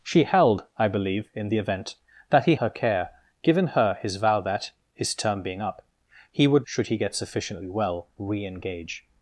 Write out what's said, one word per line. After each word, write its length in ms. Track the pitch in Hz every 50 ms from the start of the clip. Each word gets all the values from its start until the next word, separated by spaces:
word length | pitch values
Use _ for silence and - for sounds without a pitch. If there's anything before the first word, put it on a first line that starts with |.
| _
She 200 | - - 175 202
held, 420 | - - 190 165 123 104 95 - _ _
I 100 | - 110
believe, 420 | 104 98 104 98 95 95 104 101 _ _
in 140 | 107 104 101
the 80 | 113
event, 380 | 110 95 - 98 95 - - - _ _ _ _ - _ _
that 140 | - 139 -
he 100 | 170 160
her 160 | - 123 110
care, 400 | - - - 117 104 90 87 - _ _ _ _ _ _
given 260 | - 160 160 185 190
her 300 | 151 - 139 113 101 90 -
his 180 | - 107 92
vow 240 | 98 110 110 107 104
that, 300 | 92 95 98 104 - - _ _ _ _ _
his 220 | - 117 - -
term 260 | - - 110 104 101
being 200 | 92 95 90 95
up, 220 | 107 95 - - _ _ _ _ _ _ _ - - _
he 140 | _ - 143
would 220 | 139 143 147 -
should 240 | - - - 110
he 100 | - 117
get 180 | 107 110 101 -
sufficiently 520 | - 110 - - 113 - - 104 87 95
well, 400 | 92 92 110 107 92 87 87 - _ _
re 280 | - 101 98 107 101 101
engage. 600 | 95 90 90 - 95 90 85 82 80 - - _ _ _ _